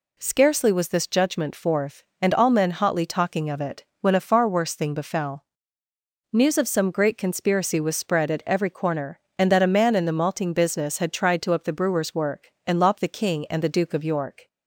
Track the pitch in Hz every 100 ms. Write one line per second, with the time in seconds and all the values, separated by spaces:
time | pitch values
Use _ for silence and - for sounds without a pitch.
0 | _ _ - - 285 302 226 180 170 175
1 | - 185 185 - 147 - 170 156 139 -
2 | _ _ 185 - 247 233 185 170 202 -
3 | 165 - 175 165 151 143 139 - _ _
4 | 196 185 - 226 233 180 165 - 151 147
5 | - 170 147 143 _ _ _ _ _ _
6 | _ _ _ 220 277 302 247 - 190 175
7 | 214 - 185 - 202 196 180 160 156 156
8 | - 170 151 156 - 190 196 - 185 160
9 | 139 170 _ - 190 185 185 196 233 214
10 | 170 160 170 - 180 170 170 - 147 -
11 | 170 - 185 175 180 165 - 151 185 180
12 | 156 160 147 135 _ _ - 175 180 208
13 | 170 - 208 160 147 160 160 175 170 156
14 | 156 151 135 - _ _